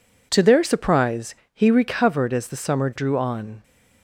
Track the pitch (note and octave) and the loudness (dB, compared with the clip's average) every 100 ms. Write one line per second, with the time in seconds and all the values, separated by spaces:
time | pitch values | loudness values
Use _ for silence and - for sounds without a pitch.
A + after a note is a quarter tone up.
0 | _ _ _ - F#3 C4+ E4+ - - D#3 | _ _ _ 2 4 4 2 -4 2 2
1 | B2 A#2 A#2 - _ _ A3 A#3 A#3+ - | 2 -4 -10 -18 _ _ 2 4 0 0
2 | A#3+ D3 B2 B2 - C3+ - C3+ C3+ A#2+ | 0 0 -2 -4 -6 -10 -4 -2 -2 -4
3 | C#3 C#3 B2+ A#2 G#2+ A2 _ _ _ _ | -4 -2 -2 -6 -10 -16 _ _ _ _